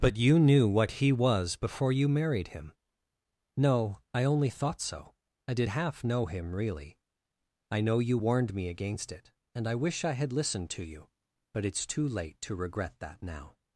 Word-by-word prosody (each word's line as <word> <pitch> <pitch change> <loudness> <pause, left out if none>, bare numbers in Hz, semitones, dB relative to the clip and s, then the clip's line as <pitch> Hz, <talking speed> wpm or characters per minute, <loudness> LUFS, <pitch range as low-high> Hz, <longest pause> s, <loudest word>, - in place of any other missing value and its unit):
"But 125 -5 +4
you 135 +8 +7
knew 140 -6 +8
what 110 +1 +3
he 140 0 +3
was 115 -9 +2
before 130 +4 -1
you 140 +2 +3
married 145 - +1
him." 75 0 -14 0.8
"No; 120 -7 +2 0.2
I 125 - +2
only 140 0 +3
thought - - -4
so: - - -6 0.3
I 130 - -2
did 120 -2 0
half 150 +4 -3
know 120 0 +1
him 90 -3 -7
really. 95 -8 -5 0.7
I 105 0 -1
know 110 +2 +2
you 120 +1 +2
warned 120 -1 +1
me 95 -2 -4
against 100 +4 -6
it, - - -16 0.2
and 115 -2 -4
I 115 - -1
wish 165 +7 -2
I 165 - +1
had 135 -1 -3
listened 110 - -1
to 95 - -6
you: 80 -1 -16 0.5
but 105 - -3
it's 100 - -2
too 150 -1 -1
late 85 - -6
to 105 - -6
regret 90 -1 -6
that 90 +8 -13
now. 75 -5 -12
115 Hz, 190 wpm, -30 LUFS, 95-135 Hz, 0.8 s, knew